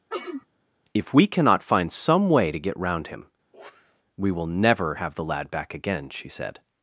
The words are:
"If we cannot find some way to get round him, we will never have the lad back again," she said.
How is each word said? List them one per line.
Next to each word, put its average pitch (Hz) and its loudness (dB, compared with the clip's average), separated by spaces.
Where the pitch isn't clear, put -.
"If - -4
we 175 8
cannot 127 2
find 92 0
some 185 2
way 107 4
to 80 -6
get 95 -4
round 87 -4
him, - -14
we 98 0
will 85 -2
never 92 2
have 82 -6
the 82 -4
lad 73 -4
back 78 -8
again," 76 -6
she - -14
said. 50 -10